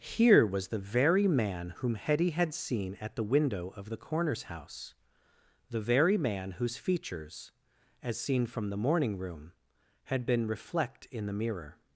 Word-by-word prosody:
Here 230 Hz, -, +7 dB
was 95 Hz, -1 st, -3 dB
the 110 Hz, -, -2 dB
very 135 Hz, -, +4 dB
man 95 Hz, -, 0 dB
whom 120 Hz, -2 st, -1 dB
Hetty 150 Hz, -, +1 dB
had 165 Hz, -1 st, 0 dB
seen 100 Hz, -, -3 dB
at 110 Hz, 0 st, -8 dB
the 110 Hz, -, -1 dB
window 105 Hz, -7 st, +1 dB
of 100 Hz, 0 st, -11 dB
the 115 Hz, -, -5 dB
corners 160 Hz, +3 st, -2 dB
house 85 Hz, -4 st, -11 dB, 0.7 s
the 115 Hz, -2 st, -2 dB
very 135 Hz, -, +4 dB
man 100 Hz, -, -2 dB
whose 120 Hz, +6 st, -2 dB
features, 85 Hz, -, -4 dB, 0.5 s
as 120 Hz, -2 st, -4 dB
seen 125 Hz, -3 st, +1 dB
from 105 Hz, -3 st, -4 dB
the 100 Hz, -, -4 dB
morning 130 Hz, -1 st, +2 dB
room, 85 Hz, -3 st, -9 dB, 0.5 s
had 130 Hz, -2 st, -2 dB
been 120 Hz, -2 st, +2 dB
reflect 130 Hz, +5 st, -3 dB
in 110 Hz, -5 st, -5 dB
the 100 Hz, -, -4 dB
mirror. 100 Hz, -8 st, -4 dB
115 Hz, 165 wpm, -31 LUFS, 100-145 Hz, 0.7 s, Here